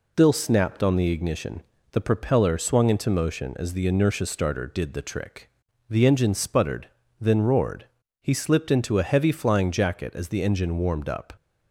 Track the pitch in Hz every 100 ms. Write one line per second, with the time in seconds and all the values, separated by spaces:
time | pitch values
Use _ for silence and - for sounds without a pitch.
0 | _ - 160 - - 110 90 - 98 92
1 | 87 82 85 78 - 52 _ _ _ 113
2 | - 113 - 127 92 82 - 123 117 104
3 | - 92 82 - 65 - 87 90 92 92
4 | 101 - 90 - 78 64 64 - 78 71
5 | - - - - - _ _ _ _ 110
6 | 127 139 117 95 - 131 78 62 - _
7 | _ _ 107 110 110 131 62 50 - _
8 | _ _ - 135 - 156 - 131 - 101
9 | 87 139 156 147 120 104 92 87 95 -
10 | 62 - 87 107 95 95 87 85 90 80
11 | 71 - - - _ _ _